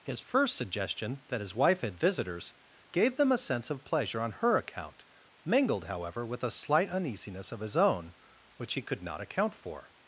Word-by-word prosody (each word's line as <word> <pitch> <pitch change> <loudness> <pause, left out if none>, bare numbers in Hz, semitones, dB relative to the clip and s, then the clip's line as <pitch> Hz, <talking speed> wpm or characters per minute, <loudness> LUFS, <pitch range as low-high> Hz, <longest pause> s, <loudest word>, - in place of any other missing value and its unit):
His - - -5
first 265 0 +3
suggestion 105 +7 -3
that 125 -5 -3
his 100 -2 -7
wife 140 +11 +4
had 100 -7 -5
visitors 90 - 0 0.4
gave 245 +8 +3
them 285 -2 +5
a 255 - +5
sense 130 - -1
of 145 -2 -5
pleasure 130 - -1
on 115 0 -2
her 235 +1 +4
account, - - -5 0.4
mingled, 265 -3 +3
however, 85 +7 -5
with 120 +2 -7
a 125 - 0
slight 155 - +3
uneasiness 110 - -4
of 115 - -8
his 110 -1 -5
own 85 -1 +3 0.4
which - - -4
he - - -2
could - - -5
not - - -7
account - - -1
for. - - -13
125 Hz, 190 wpm, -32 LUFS, -, 0.4 s, them